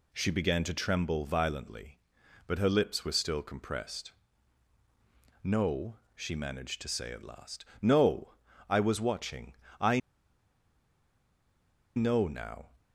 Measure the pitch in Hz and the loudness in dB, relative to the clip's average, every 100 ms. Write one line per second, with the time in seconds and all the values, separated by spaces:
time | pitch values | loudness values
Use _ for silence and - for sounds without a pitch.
0 | _ - 101 87 90 85 82 82 - 90 | _ -2 0 2 2 2 2 -2 0 2
1 | 82 80 71 82 80 71 - 55 - - | 2 0 0 2 2 0 -8 -16 -16 -20
2 | _ _ _ - - 87 101 101 101 - | _ _ _ -20 -6 2 4 4 2 -2
3 | 76 - - 76 - 69 - 67 - - | -2 -2 -2 -4 -4 -12 -6 -8 -6 -12
4 | - _ _ _ _ _ _ _ _ _ | -14 _ _ _ _ _ _ _ _ _
5 | _ _ _ _ 92 107 95 67 98 113 | _ _ _ _ 0 2 2 0 -6 -12
6 | _ - - 78 71 65 64 - - - | _ -12 -6 -6 -6 -8 -10 -10 -6 -6
7 | 60 60 - - - - - - 104 147 | -8 -10 -14 -16 -14 -16 -16 -2 4 6
8 | 120 67 - _ _ - - 101 107 104 | 6 4 -10 _ _ -20 0 2 4 2
9 | 117 104 - 62 60 - - - 104 123 | -2 -4 -8 -10 -14 -20 -20 -2 2 2
10 | _ _ _ _ _ _ _ _ _ _ | _ _ _ _ _ _ _ _ _ _
11 | _ _ _ _ _ _ _ _ _ 120 | _ _ _ _ _ _ _ _ _ 0
12 | 117 120 92 65 57 55 - _ _ | 2 4 2 -2 -10 -12 -16 _ _